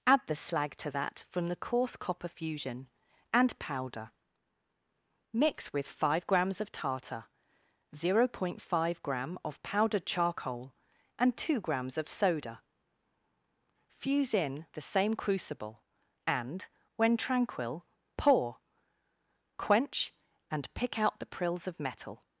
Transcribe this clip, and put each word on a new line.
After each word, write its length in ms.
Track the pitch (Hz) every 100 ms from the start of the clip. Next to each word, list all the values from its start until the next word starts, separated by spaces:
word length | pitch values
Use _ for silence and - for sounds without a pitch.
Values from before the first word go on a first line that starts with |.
| -
Add 140 | 262 -
the 80 |
slag 400 | 151 - 160 147 -
to 140 | 147
that 340 | 139 143 - -
from 180 | 180 170
the 80 |
coarse 400 | 180 - 240 247
copper 320 | - - 175 170
fusion, 600 | - 165 151 131 120 131 _ _ _ _
and 240 | 240 254 -
powder. 520 | - 135 131 117 113 _ _ _ _ _ _ _ _ _ _ _ _
Mix 400 | 226 294 - -
with 160 | 143 -
five 380 | - 151 160 -
grams 320 | 185 185 190
of 120 | -
tartar, 540 | - 147 131 - 117 - _ _ _ _ _ _
zero 320 | 151 170 202 247
point 340 | - 180 -
five 400 | - 170 165 175
gram 340 | - 127 135 180
of 160 | - -
powdered 440 | - 202 220 208
charcoal, 680 | - - 170 - 135 123 127 _ _ _ _ -
and 180 | 254 -
two 240 | - 269
grams 360 | 170 135 127 -
of 120 | 156
soda. 520 | - 190 160 120 117 _ _ _ _ _ _ _ _ _ _ _ _ _
Fuse 440 | _ 269 285 269
in 320 | 208 143 143 165
the 80 | -
same 320 | - 196 208
crucible, 680 | 220 - 196 - 143 107 113 _ _ _ _
and, 420 | - 135 120 185 - _ _
when 200 | - 226
tranquil, 720 | 233 - 254 247 - 120 156 _ _ _ -
pour; 400 | - 220 120 - _ _ _ _ _ _ _ _ _ -
quench, 560 | - 208 277 - - _ _ _ _
and 240 | 151 -
pick 240 | - 247 -
out 220 | 214 -
the 100 | -
prills 380 | - 175 180 -
of 120 | 165
metal. 440 | 139 - - 107 _ _